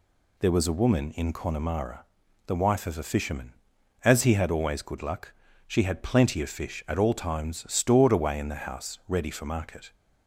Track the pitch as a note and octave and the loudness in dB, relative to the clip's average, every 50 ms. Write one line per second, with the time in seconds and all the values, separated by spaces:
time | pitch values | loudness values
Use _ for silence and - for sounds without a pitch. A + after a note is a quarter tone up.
0 | _ _ _ _ _ _ _ _ - F#2 E2+ F2+ D#2 E2+ E2 E2+ A2+ B2+ G#2 D2 | _ _ _ _ _ _ _ _ 0 2 4 4 2 2 0 2 4 4 4 2
1 | C#2+ D2+ - - E2+ E2 E2 - - F2+ E2 D#2 D#2 E2 E2 D#2 C2+ A#1+ A#1+ - | 0 -4 -4 -4 -4 -2 -4 -2 -4 -4 -2 -2 -2 -2 -2 -4 -4 -6 -10 -16
2 | - _ _ _ _ _ _ _ _ - F#2+ E2+ F#2 G2+ G2+ F#2 - F2 D2+ D#2+ | -20 _ _ _ _ _ _ _ _ -4 -2 2 2 2 2 0 -2 -8 -8 -8
3 | D#2 - - G#2+ - - D2+ C2+ B1+ B1 - _ _ _ _ _ _ _ _ _ | -6 -2 -2 -2 -2 -2 -8 -8 -10 -14 -20 _ _ _ _ _ _ _ _ _
4 | - A2+ C3 A#2 - B2+ A2 G2+ F#2 D#2+ E2+ D#2 D#2+ D#2 D2 C#2+ - - C#2+ - | 4 4 6 6 6 4 4 4 2 0 0 0 0 -2 -2 -4 -6 -10 -10 -8
5 | D2+ D2 E2 - - - _ _ _ _ _ _ _ _ - A#2+ G2+ F#2 F2+ - | -6 -6 -6 -8 -10 -20 _ _ _ _ _ _ _ _ -2 0 0 0 -2 -6
6 | - - - B2+ B2+ - - E2+ C#2+ - - - D2+ C2+ - - - - D#2 F2 | -6 2 4 4 4 4 2 -4 -6 -6 -6 -8 -10 -8 -10 -14 -8 -6 0 2
7 | G#2 A2+ A#2 - - E2+ D#2+ D#2 D#2 D#2+ E2 - - - - - - - A#2+ B2+ | 2 2 2 0 -2 -4 -4 -2 -4 -6 -8 -8 -10 -6 -4 -2 2 6 6 6
8 | C3+ C3 A2+ E2+ D2+ D2 C#2+ D2 D2 D2 D2+ C#2+ - - C2 C2 - - - _ | 8 6 6 4 2 0 -2 -2 -4 -6 -8 -8 -8 -10 -10 -10 -12 -14 -14 _
9 | _ - F2+ F2+ D#2 D#2 - - D2 D2 D#2+ E2 D#2+ - - - - - _ _ | _ -2 -2 -2 -2 -4 -8 -8 -8 -6 -6 -6 -6 -10 -14 -20 -20 -20 _ _
10 | _ _ _ _ _ | _ _ _ _ _